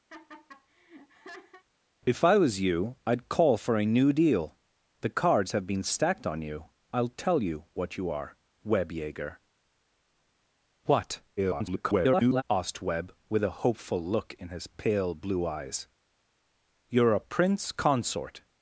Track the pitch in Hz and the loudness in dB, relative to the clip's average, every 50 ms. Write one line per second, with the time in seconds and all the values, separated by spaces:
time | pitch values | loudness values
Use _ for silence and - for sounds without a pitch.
0 | _ _ 311 311 320 _ 302 311 _ _ 285 277 _ _ _ 349 349 339 339 277 | _ _ -20 -20 -20 _ -20 -20 _ _ -20 -20 _ _ _ _ _ _ -20 -20
1 | 285 _ _ _ _ 370 349 381 - _ - 370 _ _ _ _ _ _ _ _ | -20 _ _ _ _ -18 -18 -18 -20 _ -20 -20 _ _ _ _ _ _ _ _
2 | _ 127 123 - - 170 208 208 175 131 101 95 95 92 85 85 95 120 127 _ | _ -2 2 4 4 6 6 6 4 4 2 0 0 0 0 0 -2 -4 -6 _
3 | _ - 123 123 - _ - - 170 147 117 104 - - 117 107 104 107 113 123 | _ -2 -2 -2 -2 _ 0 4 4 4 4 2 0 0 0 2 2 2 4 4
4 | 135 143 143 147 170 160 120 90 80 - _ _ _ _ _ _ _ _ _ _ | 4 4 4 4 4 4 4 2 0 -4 _ _ _ _ _ _ _ _ _ _
5 | - 113 _ - - 175 151 110 98 - - 107 92 95 101 95 92 - - - | -8 -6 _ 0 2 4 4 2 2 0 -2 -4 -2 -2 -4 -2 -2 -4 -2 0
6 | 151 170 190 - - 95 78 80 78 76 76 76 80 _ _ _ _ _ - 123 | 0 0 0 -2 -4 -6 -6 -4 -6 -6 -8 -10 -12 _ _ _ _ _ -2 -2
7 | 120 120 _ - - 190 180 147 107 87 80 76 - _ _ 92 90 85 - - | -2 -2 _ -4 -2 0 0 2 0 -2 -4 -6 -10 _ _ -6 -6 -6 -4 -6
8 | 92 85 76 73 71 - - _ _ _ _ _ _ 107 110 98 87 80 85 80 | -4 -4 -4 -6 -8 -10 -14 _ _ _ _ _ _ 0 0 0 0 -2 -6 -8
9 | 76 76 73 - 73 76 76 - _ _ _ _ _ _ _ _ _ _ _ _ | -8 -8 -8 -8 -10 -10 -10 -14 _ _ _ _ _ _ _ _ _ _ _ _
10 | _ _ _ _ _ _ _ _ _ _ _ _ _ _ _ _ _ - 143 117 | _ _ _ _ _ _ _ _ _ _ _ _ _ _ _ _ _ 2 2 2
11 | 92 _ - - _ _ _ - 98 92 87 71 113 92 92 90 - - 101 95 | 2 _ -12 -14 _ _ _ -2 0 0 0 -2 -2 -4 -4 -4 0 2 2 4
12 | 85 127 87 92 113 123 131 123 - - 107 92 87 - - - 98 92 82 85 | 4 4 4 4 4 2 2 0 0 0 -2 0 0 -4 -8 -6 -4 -2 -2 -2
13 | 87 87 - _ _ _ 110 107 101 95 92 - - 123 113 - - - 107 90 | -4 -8 -14 _ _ _ 0 0 0 0 -4 0 0 0 0 0 -6 -4 -4 -4
14 | 82 87 104 107 - _ - _ 92 82 90 85 - - _ - - 120 104 101 | -2 -2 -2 -2 -4 _ -16 _ -12 -10 -10 -12 -12 -14 _ -4 -2 0 0 2
15 | 95 90 85 78 90 98 98 90 87 82 78 76 71 67 - - - _ _ _ | 0 -2 -4 -6 -4 -2 -2 -2 -2 -2 -4 -6 -8 -8 -10 -10 -12 _ _ _
16 | _ _ _ _ _ _ _ _ _ _ _ _ _ _ _ _ _ _ 120 120 | _ _ _ _ _ _ _ _ _ _ _ _ _ _ _ _ _ _ 2 4
17 | 120 117 107 98 - _ - - 180 185 202 196 - - - - - 151 139 123 | 4 4 2 2 -2 _ 0 0 2 2 2 -2 -4 -10 -10 0 2 2 2 2
18 | 107 - - 87 65 - - - _ _ _ _ | 0 -4 -6 -6 -8 -8 -14 -20 _ _ _ _